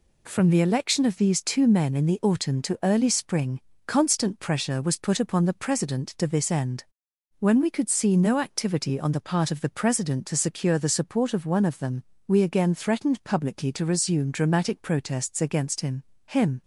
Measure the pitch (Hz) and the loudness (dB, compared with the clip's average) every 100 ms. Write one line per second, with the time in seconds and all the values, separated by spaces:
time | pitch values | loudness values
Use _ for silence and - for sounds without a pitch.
0 | _ _ - - 180 170 170 240 - - | _ _ -6 2 4 6 4 0 0 0
1 | 262 185 196 185 - - 262 196 143 135 | 0 2 2 2 -2 2 4 4 4 2
2 | 156 185 208 180 - 135 - - 185 214 | 0 2 0 0 0 -2 -2 -2 0 2
3 | 247 - - 170 131 127 _ - - 262 | 2 -2 -2 -2 -2 -6 _ -18 -2 0
4 | 311 - 208 202 - 143 - 131 151 - | 2 0 -2 -4 -4 -2 -2 -2 -2 -2
5 | - 196 226 180 175 - - 269 143 131 | -2 -2 0 2 0 0 -4 -4 -2 -4
6 | 151 - 160 156 - 165 127 123 - _ | -6 -4 0 0 0 -2 -2 -6 -12 _
7 | _ _ _ _ 202 233 330 - 226 - | _ _ _ _ 2 4 2 -2 -2 0
8 | 214 185 190 262 277 - 202 165 139 135 | 4 4 4 0 -2 -6 -2 -2 -2 -2
9 | 151 151 - 175 160 151 143 - 226 240 | -2 -2 -2 -2 0 -2 -6 -2 0 0
10 | 160 131 - 151 - - 180 160 151 - | -2 -4 -4 -4 -4 -2 0 0 0 -2
11 | - 226 247 202 160 185 190 - 131 127 | -2 -2 -2 -2 -2 0 0 -2 -6 -6
12 | - - - 196 190 190 175 175 - 220 | -10 -18 0 2 4 2 0 0 -2 -2
13 | 294 254 - 185 139 - 135 - 165 175 | 0 -2 -2 -2 -2 -4 -6 -4 -2 -2
14 | - 165 139 135 156 170 175 - - 151 | 0 0 0 0 2 2 0 -6 -2 -2
15 | - 131 - - 156 156 139 - 143 135 | -2 -6 -6 -4 -2 -2 -4 -4 -4 -6
16 | - - _ 277 190 131 | -10 -20 _ 0 0 0